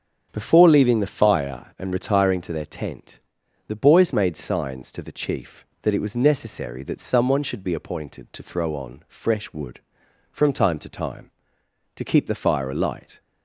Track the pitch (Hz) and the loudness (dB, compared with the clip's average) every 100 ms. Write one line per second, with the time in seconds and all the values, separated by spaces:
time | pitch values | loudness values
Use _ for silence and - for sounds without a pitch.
0 | _ _ _ - - 165 175 151 123 117 | _ _ _ -10 4 8 8 8 6 4
1 | 98 - 107 87 69 64 - - 92 90 | 0 2 4 4 -2 -8 -14 -10 -4 -4
2 | - 101 98 92 - 78 76 - 98 65 | 0 2 4 0 -4 -6 -6 -6 -8 -8
3 | - - _ _ _ _ - 107 139 170 | -16 -20 _ _ _ _ -12 2 6 6
4 | 185 120 92 85 - 92 69 65 64 - | 4 2 0 -2 -4 -4 -4 -8 -10 -10
5 | 73 - - 76 - - _ _ 107 101 | -12 -10 -6 -6 -8 -20 _ _ -2 -2
6 | 104 120 139 143 - - 60 62 71 - | -2 2 2 2 -4 -8 -8 -8 -8 -8
7 | - 123 127 139 143 107 92 82 - 85 | 0 0 2 0 -2 -6 -4 -6 -6 -8
8 | 73 - 60 - - 87 82 73 62 69 | -8 -12 -14 -16 -8 -4 -4 -4 -8 -14
9 | _ - - 107 - 78 67 - _ _ | _ -6 -2 -2 -4 -8 -10 -10 _ _
10 | _ _ _ - 147 - 101 78 - - | _ _ _ -2 0 2 0 0 -8 -6
11 | 76 53 53 _ _ _ _ _ _ - | -6 -8 -18 _ _ _ _ _ _ -10
12 | - 151 - 104 90 73 67 71 90 55 | 0 0 0 -2 0 0 -2 -2 -2 -4
13 | - - _ _ | -16 -20 _ _